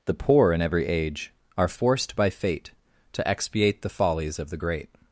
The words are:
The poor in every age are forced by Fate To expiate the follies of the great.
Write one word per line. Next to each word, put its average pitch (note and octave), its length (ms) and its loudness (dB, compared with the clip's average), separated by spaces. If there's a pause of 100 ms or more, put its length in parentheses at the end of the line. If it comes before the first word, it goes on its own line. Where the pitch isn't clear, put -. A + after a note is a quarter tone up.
The - 100 0
poor C#3 360 4
in E2+ 120 2
every E2 240 0
age D#2+ 440 -4 (280)
are F2+ 80 4
forced - 480 -2
by G2+ 160 2
Fate - 400 -6 (400)
To - 160 -4
expiate G#2 540 0
the G2 80 -6
follies D#2+ 480 0
of D2+ 100 -8
the D#2+ 100 -8
great. D#2+ 340 -6 (220)